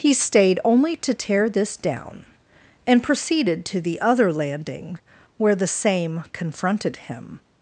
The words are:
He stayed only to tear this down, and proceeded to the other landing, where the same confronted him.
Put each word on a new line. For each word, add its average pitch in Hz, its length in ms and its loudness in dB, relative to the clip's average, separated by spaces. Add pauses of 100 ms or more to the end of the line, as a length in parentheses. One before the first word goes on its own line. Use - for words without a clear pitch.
He 285 140 4
stayed 190 480 4
only 269 320 4
to - 180 -2
tear 208 380 0
this 202 260 -2
down, - 500 -6 (600)
and 247 160 6
proceeded 233 640 -2
to 180 160 -4
the 170 180 -4
other 226 320 2
landing, 151 680 -6 (380)
where 208 180 2
the 185 100 0
same 170 680 -2
confronted 180 680 -4 (100)
him. - 340 -14 (200)